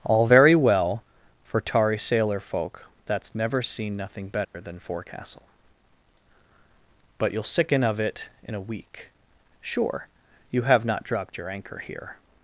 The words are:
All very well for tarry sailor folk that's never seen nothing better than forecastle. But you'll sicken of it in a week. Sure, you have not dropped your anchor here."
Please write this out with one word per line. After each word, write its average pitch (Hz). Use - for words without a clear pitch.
All 113
very 131
well 104
for -
tarry 110
sailor 107
folk -
that's -
never 117
seen 107
nothing 98
better 98
than 87
forecastle. -
But 107
you'll 107
sicken 143
of 110
it -
in -
a 101
week. -
Sure, -
you 123
have 120
not 110
dropped -
your 87
anchor -
here." -